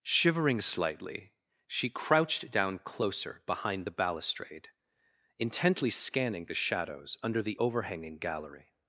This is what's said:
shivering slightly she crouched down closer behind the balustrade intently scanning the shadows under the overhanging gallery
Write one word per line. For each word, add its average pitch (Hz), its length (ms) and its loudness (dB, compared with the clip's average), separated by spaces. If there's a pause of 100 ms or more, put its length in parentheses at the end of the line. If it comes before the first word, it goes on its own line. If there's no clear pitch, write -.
shivering 156 580 4
slightly 90 720 -2 (340)
she - 220 -2
crouched - 600 2
down 95 280 2
closer - 680 -4
behind 95 420 -2
the 95 60 -2
balustrade 82 800 -2 (720)
intently 120 520 2
scanning 110 540 -2
the - 100 -8
shadows 73 680 -2
under 113 200 0
the 104 160 -4
overhanging 101 600 -2
gallery 76 560 -6 (140)